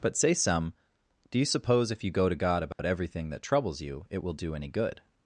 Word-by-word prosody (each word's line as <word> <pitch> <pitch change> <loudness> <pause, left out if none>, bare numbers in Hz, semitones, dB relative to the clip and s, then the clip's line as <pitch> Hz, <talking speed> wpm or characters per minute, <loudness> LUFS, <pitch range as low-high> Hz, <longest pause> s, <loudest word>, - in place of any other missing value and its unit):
But - - 0
say 150 +3 +6
some, 85 - +2 0.6
"Do - - -2
you 135 - +5
suppose 120 -4 +3
if 110 0 -6
you 100 - -1
go 95 0 +3
to 90 - +1
God 90 -2 +1
about 80 - -5
everything 85 -3 -2
that 75 - -9
troubles 140 -9 +1
you 70 -1 -10
it 95 -2 -5
will 90 - -3
do 80 +1 -6
any 75 -1 -7
good? 70 - -2
90 Hz, 240 wpm, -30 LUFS, 80-115 Hz, 0.6 s, say